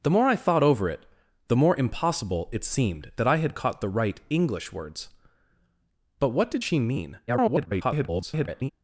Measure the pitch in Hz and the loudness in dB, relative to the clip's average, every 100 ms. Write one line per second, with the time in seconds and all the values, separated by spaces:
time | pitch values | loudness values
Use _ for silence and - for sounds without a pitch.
0 | 143 196 262 233 - 165 147 123 92 76 | 4 4 4 2 2 4 4 4 0 -4
1 | - _ _ _ _ 120 156 - 127 - | -14 _ _ _ _ 4 4 4 0 0
2 | 165 165 101 87 - 110 - - 117 80 | -2 -2 -4 -4 -4 -6 -4 -2 0 -2
3 | - - 117 160 160 - 127 - 104 104 | -10 -2 2 2 0 -2 -4 -2 -2 0
4 | 110 - - 160 170 90 - 90 78 76 | -2 -4 -4 0 0 -2 -8 -10 -12 -14
5 | - - _ _ _ _ _ _ _ _ | -16 -20 _ _ _ _ _ _ _ _
6 | _ _ 135 131 240 277 - 156 117 135 | _ _ 0 0 0 -2 0 0 0 -2
7 | 76 - - - 240 170 - 98 127 151 | -6 -12 -4 2 2 2 0 -2 -2 -2
8 | 135 175 - 156 143 - 135 _ | -2 -4 -4 -6 -4 -4 -8 _